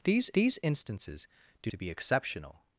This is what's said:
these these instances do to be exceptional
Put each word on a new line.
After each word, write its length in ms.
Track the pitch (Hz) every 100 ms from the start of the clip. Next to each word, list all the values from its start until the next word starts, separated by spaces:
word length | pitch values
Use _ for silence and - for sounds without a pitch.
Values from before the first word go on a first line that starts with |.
these 280 | - 220 -
these 280 | 185 240 -
instances 640 | 156 147 - 101 - 73 - _ _ _
do 80 | 110
to 80 | 98
be 140 | 92
exceptional 760 | 80 - 135 - 90 73 - _